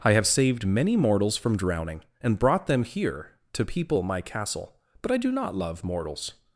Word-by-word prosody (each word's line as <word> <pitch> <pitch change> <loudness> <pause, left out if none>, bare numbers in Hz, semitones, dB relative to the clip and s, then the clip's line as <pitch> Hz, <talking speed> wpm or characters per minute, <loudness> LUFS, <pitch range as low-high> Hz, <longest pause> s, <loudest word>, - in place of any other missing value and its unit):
I 105 - +7
have 110 -1 +5
saved 130 -4 +4
many 120 - +3
mortals 105 - +3
from 115 -3 0
drowning 80 -4 -3 0.2
and 115 -5 +1
brought 135 +10 +4
them 135 -6 +2
here 160 - -5
to - - -1
people 165 - -1
my 95 0 -3
castle, 105 +3 -6 0.2
but 225 - -3
I 255 - +4
do 255 +1 0
not 265 - -3
love 85 -3 -5
mortals. 85 -5 -5
110 Hz, 190 wpm, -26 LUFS, 90-145 Hz, 0.2 s, I